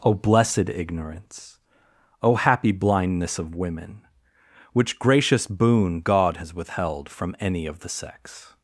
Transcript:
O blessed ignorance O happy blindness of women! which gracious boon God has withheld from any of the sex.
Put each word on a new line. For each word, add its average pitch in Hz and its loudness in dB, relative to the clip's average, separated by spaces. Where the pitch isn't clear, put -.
O 110 4
blessed 107 2
ignorance 82 -10
O 117 4
happy 117 2
blindness 92 0
of 82 -8
women! 87 -8
which 120 0
gracious 131 4
boon 101 2
God 92 2
has 80 -14
withheld 82 -6
from 92 -8
any 87 -2
of 78 -10
the - -16
sex. - -16